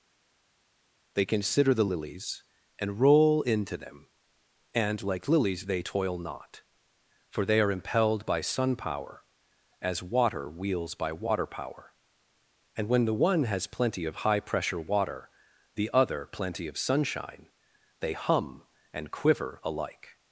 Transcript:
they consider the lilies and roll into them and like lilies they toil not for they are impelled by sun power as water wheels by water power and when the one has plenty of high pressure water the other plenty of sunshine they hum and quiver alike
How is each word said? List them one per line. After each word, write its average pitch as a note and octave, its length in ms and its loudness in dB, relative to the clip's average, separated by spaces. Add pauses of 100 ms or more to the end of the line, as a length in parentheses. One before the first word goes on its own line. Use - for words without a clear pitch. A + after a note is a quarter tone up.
(1120)
they G2 120 2
consider C3 480 2
the G#2+ 120 4
lilies E2+ 580 -6 (360)
and G2+ 220 -4
roll D3+ 420 6
into G#2+ 340 0
them C2+ 320 -14 (640)
and G#2+ 300 0
like F#2+ 260 -2
lilies G2 380 2
they F#2 160 -2
toil F#2 380 -2
not - 440 -12 (680)
for G2+ 160 0
they G#2+ 140 4
are G2+ 120 4
impelled A2 540 0
by E2+ 140 0
sun C3 360 0
power C#2+ 480 -8 (560)
as F2+ 220 -2
water F#2 480 0
wheels F2 440 -4
by D#2+ 180 -4
water F#2+ 340 -2
power - 480 -12 (840)
and G#2+ 120 -2
when A#2+ 180 4
the A2 80 2
one D#3+ 300 2
has G#2 220 0
plenty A2 380 -2
of A2 120 -4
high G#2 240 2
pressure F2+ 400 -2
water D#2+ 500 -2 (460)
the G#2 180 -2
other D#2+ 320 2
plenty F#2 400 -6
of D2 100 -8
sunshine - 720 -2 (520)
they D#2+ 120 -2
hum D#2+ 520 0 (280)
and D2+ 180 -8
quiver D#2 540 0
alike - 540 -6 (140)